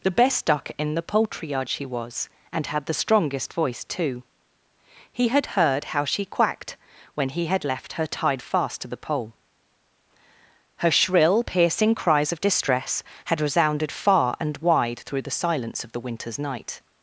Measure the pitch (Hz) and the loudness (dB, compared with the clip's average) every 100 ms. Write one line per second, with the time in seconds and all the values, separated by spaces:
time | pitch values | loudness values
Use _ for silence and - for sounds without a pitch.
0 | 196 180 254 - - 147 - - 151 156 | 0 4 4 2 0 0 -2 -4 -2 -2
1 | - 214 226 - 151 135 127 - 135 120 | 0 0 0 -4 -6 -4 -4 -6 -6 -6
2 | 117 - - _ _ 170 147 151 139 151 | -6 -8 -10 _ _ -6 -2 -4 -2 -4
3 | - 220 156 131 - - 147 - - - | 2 2 2 -2 -4 -2 -2 -2 -10 -4
4 | 156 123 - _ _ _ _ _ _ - | -2 -4 -12 _ _ _ _ _ _ -20
5 | - - 240 269 277 - 156 135 - 151 | -14 -2 2 2 0 2 4 2 -2 -2
6 | 147 - 202 - 156 - - - _ - | -2 -4 -4 2 0 0 -14 -16 _ -20
7 | - - 135 143 165 185 143 131 - - | -10 -4 -2 -2 0 0 0 -4 -6 -4
8 | 156 - 156 131 - 185 135 - 123 120 | -4 0 0 0 0 0 0 -4 -10 -10
9 | - 143 110 - _ _ _ _ _ _ | -4 -4 -4 -12 _ _ _ _ _ _
10 | _ _ _ _ _ _ _ _ 170 - | _ _ _ _ _ _ _ _ 2 2
11 | - 180 156 208 233 185 170 - 214 226 | 2 4 6 4 0 2 2 4 2 2
12 | - 147 147 165 202 - - 127 - - | 2 2 2 0 0 0 0 0 0 -8
13 | - - - 156 151 175 156 151 147 - | -8 -16 -4 0 2 2 2 2 -2 0
14 | - 185 123 - 151 147 170 151 120 120 | 4 4 4 0 -4 0 2 4 2 -4
15 | - 139 127 - 170 156 117 - 117 123 | -6 -6 -4 -2 0 0 -2 -8 -8 -8
16 | 123 113 120 113 143 123 - - _ _ | -6 -6 -8 -6 -6 -6 -8 -14 _ _